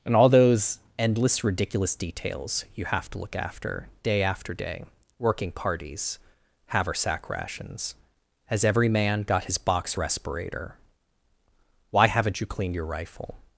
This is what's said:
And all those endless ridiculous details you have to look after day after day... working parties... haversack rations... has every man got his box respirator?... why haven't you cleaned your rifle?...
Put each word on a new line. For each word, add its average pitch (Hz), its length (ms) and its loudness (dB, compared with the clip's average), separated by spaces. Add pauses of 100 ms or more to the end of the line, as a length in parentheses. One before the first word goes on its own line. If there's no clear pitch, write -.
And 117 100 2
all 120 140 10
those 123 500 6 (180)
endless 113 460 2
ridiculous 98 520 0
details - 680 -6 (100)
you 90 100 -6
have - 260 -4
to - 60 -10
look 90 180 -10
after - 520 -8 (160)
day 104 200 0
after 95 300 -4
day... 87 300 -10 (360)
working 107 320 -2
parties... 82 680 -6 (480)
haversack 90 640 -2
rations... - 680 -10 (500)
has 110 180 0
every 113 260 4
man 104 340 2
got 95 220 0
his - 120 -4
box - 420 -2
respirator?... - 800 -6 (1120)
why 104 160 8
haven't 110 340 0
you 104 60 -2
cleaned 90 280 -4
your 82 100 -4
rifle?... - 540 -10 (180)